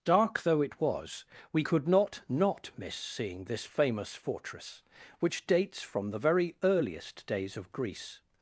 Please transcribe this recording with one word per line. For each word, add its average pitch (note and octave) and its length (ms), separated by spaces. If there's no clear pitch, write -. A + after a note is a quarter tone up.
Dark G#3+ 380
though D#3 220
it - 180
was, E2+ 440
we D#3+ 120
could D3+ 280
not F#3+ 400
not E3+ 480
miss F#2 180
seeing F#2+ 520
this A2 200
famous A2+ 480
fortress, - 720
which - 260
dates F#3+ 380
from G2+ 300
the G#2+ 100
very E3+ 400
earliest D#3+ 640
days G2 300
of F#2+ 160
Greece. - 500